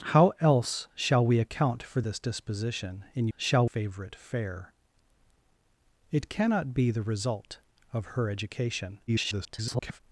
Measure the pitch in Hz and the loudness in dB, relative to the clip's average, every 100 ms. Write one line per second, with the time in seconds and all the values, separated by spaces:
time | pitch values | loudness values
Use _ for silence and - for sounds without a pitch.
0 | - 151 185 - 160 131 117 - - - | 4 6 6 6 4 4 2 -6 -10 -6
1 | - 127 120 120 110 - 143 120 - 135 | 2 4 6 4 2 0 0 0 -6 -4
2 | 110 101 123 - - 104 113 117 95 92 | -4 -6 -6 -8 -8 -4 -4 -4 -8 -10
3 | - 127 113 - - 131 120 113 104 95 | -10 -2 -2 -2 2 4 4 0 -6 -8
4 | 92 - - 123 104 90 90 _ _ _ | -12 -16 -8 -6 -4 -8 -14 _ _ _
5 | _ _ _ _ _ _ _ _ _ _ | _ _ _ _ _ _ _ _ _ _
6 | _ 151 - - 220 208 139 123 123 113 | _ -4 -2 0 2 2 0 2 2 2
7 | 107 104 120 104 - - _ _ _ 117 | -2 -2 -2 -4 -8 -20 _ _ _ -6
8 | 101 - 110 101 107 - 120 - 92 101 | -4 -2 -2 -2 -6 -4 -4 -4 -8 -10
9 | - 113 - 101 - - 110 120 - - | 0 0 0 -4 -6 -8 -4 -4 -6 -14
10 | _ | _